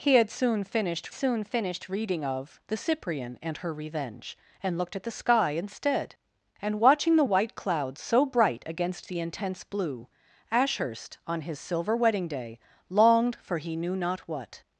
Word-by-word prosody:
He 280 -3 +6
had 225 -3 +6
soon 230 -5 +1
finished 195 -4 -2
soon 245 -5 0
finished 195 -5 -3
reading 190 -6 -2
of 135 +2 -5
"The 220 - -2
Cyprian" 160 - -3
and 160 -2 -5
her 170 -3 -4
revenge, 150 -6 -7 0.2
and 185 -3 -1
looked 180 +1 -3
at 195 - -5
the 230 - -5
sky 225 -5 +3
instead. 205 +10 -2 0.5
And 210 0 -2
watching 295 +7 +7
the 305 - +7
white 210 -4 +2
clouds 145 -7 -2
so 250 +5 +4
bright 225 - +3
against 175 +2 -4
the 180 - -4
intense 185 +3 -4
blue, 145 - -4 0.4
Ashurst, 235 - 0
on 170 0 -2
his 155 -4 -5
silver 175 +8 -1
wedding 220 -7 +3
day, 120 -6 -7 0.3
longed 230 +4 +6
for 175 - -3
he 165 +1 -5
knew 175 +3 -2
not 180 0 -3
what. 145 -8 -8
185 Hz, 170 wpm, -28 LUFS, 160-225 Hz, 0.5 s, watching